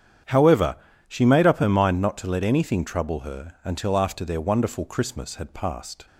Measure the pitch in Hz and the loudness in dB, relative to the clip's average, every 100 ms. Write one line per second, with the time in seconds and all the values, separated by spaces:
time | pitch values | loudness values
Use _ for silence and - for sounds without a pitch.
0 | _ _ - 135 156 135 78 - _ _ | _ _ -2 4 6 6 2 -4 _ _
1 | _ - 123 139 175 - 104 98 98 90 | _ 2 4 6 4 2 2 4 2 2
2 | 101 - 95 92 98 139 160 98 78 87 | -2 -4 -6 -2 0 0 0 -4 -2 -4
3 | 80 78 71 67 80 _ 95 87 104 98 | -4 -6 -8 -12 -14 _ -8 -6 -2 0
4 | 95 - 85 82 80 110 117 - - - | -2 -4 -6 -4 -2 -2 -2 -6 -8 -6
5 | 120 - - - - - 95 62 - - | -6 -8 -14 -12 -14 -8 -8 -8 -14 -20
6 | - | -20